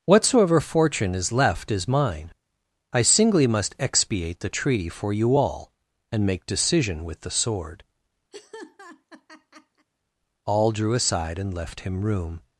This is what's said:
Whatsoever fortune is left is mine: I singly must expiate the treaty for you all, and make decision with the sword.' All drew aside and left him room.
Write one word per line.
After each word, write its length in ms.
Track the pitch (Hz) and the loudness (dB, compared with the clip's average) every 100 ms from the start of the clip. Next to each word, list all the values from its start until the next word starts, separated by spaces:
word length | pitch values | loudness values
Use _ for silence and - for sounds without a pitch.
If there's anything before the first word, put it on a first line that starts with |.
Whatsoever 540 | - 208 - 254 185 165 | 6 6 6 4 6 4
fortune 540 | - 160 160 - 98 | 2 2 2 0 -2
is 180 | 92 92 | -2 -2
left 380 | 117 131 87 - | 2 2 0 -4
is 180 | 101 90 | -4 0
mine: 440 | 135 135 80 82 _ _ _ _ _ _ | 0 0 -4 -14 _ _ _ _ _ _
I 120 | 127 | 0
singly 420 | 117 - 226 196 | 4 4 6 6
must 300 | 127 107 - - | 4 2 -2 -4
expiate 600 | 139 - - 101 82 87 | -2 0 0 -4 -4 -6
the 100 | 98 | -6
treaty 400 | - 147 117 82 | -4 -2 -2 -2
for 240 | - 104 | -6 -4
you 220 | 104 117 | 0 2
all, 400 | 143 120 - - _ _ _ _ | 2 0 -4 -16 _ _ _ _
and 120 | 113 | -2
make 220 | 101 92 - | 0 -2 -4
decision 580 | 98 - 170 113 78 | -4 0 0 0 -4
with 180 | 82 80 | -8 -10
the 100 | - | -6
sword.' 500 | - 120 104 78 73 _ _ _ _ _ - _ 440 359 _ 359 - _ - _ - _ 302 _ _ _ _ _ _ _ _ | -4 -4 -4 -8 -16 _ _ _ _ _ -20 _ -18 -18 _ -20 -20 _ -20 _ -20 _ -20 _ _ _ _ _ _ _ _
All 280 | - 104 110 | -4 0 0
drew 220 | 107 107 | 0 -2
aside 440 | 120 - 90 82 85 | 0 -2 -2 -4 -6
and 160 | 98 | -6
left 260 | 87 80 - | -8 -10 -10
him 200 | 98 92 | -8 -4
room. 400 | 107 101 82 82 _ | -2 -4 -6 -12 _